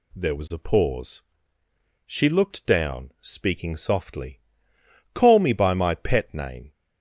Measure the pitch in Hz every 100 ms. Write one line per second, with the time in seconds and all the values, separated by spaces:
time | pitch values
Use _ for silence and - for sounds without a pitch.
0 | _ 95 85 73 76 85 - 107 78 62
1 | - - _ _ _ _ _ _ _ _
2 | _ - 147 170 196 - - 90 76 64
3 | 65 _ - - 98 85 85 80 - 98
4 | - 76 65 69 _ _ _ _ _ _
5 | _ - 240 220 185 101 95 92 90 85
6 | - 120 - 80 67 62 64 _ _ _